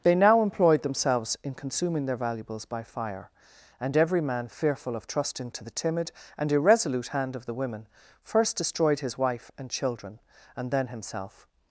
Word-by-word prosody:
They 175 0 +7
now 210 +5 +8
employed 180 -7 +5
themselves 130 -4 +1
in 140 - -6
consuming 145 +3 -2
their 130 -2 -2
valuables 110 -2 -5
by 115 -1 -7
fire; 105 -5 -8 0.5
and 130 +3 -3
every 165 +3 +5
man, 125 -5 -2
fearful 135 -2 -2
of 115 - -8
trusting 130 -4 -3
to 115 - -9
the 115 - -14
timid 165 0 -1 0.3
and 150 0 -1
irresolute 145 - +5
hand 135 -2 -3
of 125 -1 -10
the 120 - -5
women, 115 -4 -6 0.4
first 225 0 +2
destroyed 155 -3 +2
his 130 -1 -5
wife 125 -3 -1
and 130 -2 -10
children, 115 -5 -4 0.4
and 125 - -6
then 135 -2 +1
himself. 105 -5 -10
130 Hz, 175 wpm, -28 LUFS, 120-155 Hz, 0.5 s, now